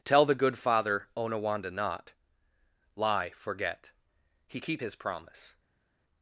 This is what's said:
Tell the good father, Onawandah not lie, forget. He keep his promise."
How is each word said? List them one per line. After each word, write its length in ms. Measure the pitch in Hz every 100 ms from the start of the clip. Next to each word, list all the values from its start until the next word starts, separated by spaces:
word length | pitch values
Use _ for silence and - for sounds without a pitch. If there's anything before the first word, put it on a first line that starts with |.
Tell 220 | - 143
the 100 | 147
good 220 | 131 131 120
father, 520 | 123 113 104 101 -
Onawandah 560 | - 113 110 104 104 95
not 420 | 92 101 85 - _ _ _ _ _ _ _ _
lie, 360 | - 107 101 87
forget. 600 | - - 98 92 85 - _ _ _ _ _ _
He 120 | 135
keep 260 | - 156
his 160 | 117
promise." 600 | - 104 85 80 - - _ _ _ _ _ _ _